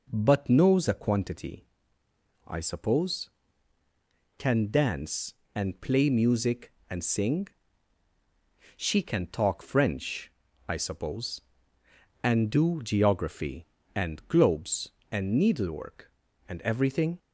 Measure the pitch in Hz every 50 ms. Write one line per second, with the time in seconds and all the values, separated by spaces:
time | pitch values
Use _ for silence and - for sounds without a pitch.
0 | _ - - 110 107 131 143 139 - - 123 135 175 190 190 185 160 - 98 -
1 | - - 104 101 92 - 82 - - - - - _ _ _ _ _ _ _ _
2 | _ _ _ _ _ _ _ _ _ - - 82 80 - - 82 - 110 117 147
3 | 180 185 - - - _ _ _ _ _ _ _ _ _ _ _ _ _ _ _
4 | _ _ _ _ _ _ _ _ - 135 120 113 107 104 107 143 147 123 90 69
5 | 76 82 - - - - _ _ _ _ _ 107 101 95 90 _ - - 131 135
6 | 143 147 131 113 113 120 120 113 113 120 120 - - - _ _ _ _ 92 87
7 | - - - - 101 113 147 180 202 - _ _ _ _ _ _ _ _ _ _
8 | _ _ _ _ _ _ _ _ _ _ _ _ _ - _ - - - - 208
9 | - - - 98 87 - - - 110 98 92 - - - - 135 143 101 71 67
10 | - - - - - - _ _ _ _ _ _ _ - 85 82 - - 85 _
11 | - 78 82 113 120 - - - _ _ _ _ _ _ _ _ _ _ _ _
12 | _ _ _ _ - 120 117 113 113 107 110 143 160 170 170 156 117 - 107 101
13 | 104 104 98 92 87 78 - - 80 71 67 82 - _ _ _ _ _ _ 104
14 | 92 82 78 - - _ - 170 156 101 82 78 87 - - - - - _ _
15 | _ _ - 101 95 95 104 135 190 226 196 - 101 85 78 71 - - _ -
16 | - _ _ _ _ _ _ _ _ - 92 85 - 107 113 123 135 135 135 -
17 | 160 160 170 - _ _